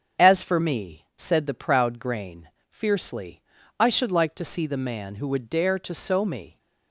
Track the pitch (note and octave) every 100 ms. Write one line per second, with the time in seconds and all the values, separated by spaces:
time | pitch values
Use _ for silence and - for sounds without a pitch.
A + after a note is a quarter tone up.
0 | _ - F3+ F#3+ - E3+ E3 B2 F#2 D#2
1 | _ _ - D#3+ C#3+ B2+ - C3 B2 A#2+
2 | B2 A#2 F#2+ E2+ E2 _ _ _ G#3+ G3+
3 | - A#2 F2+ F2 _ _ _ _ A#3+ -
4 | A#3+ F3 D#3+ - E3+ - D3+ C3+ C3 A2+
5 | G2 G2+ C#3 C3+ A#2 D#3+ F#3 F#3+ - E3
6 | - F#3+ G#3 B2 D#2+ _ _ _ _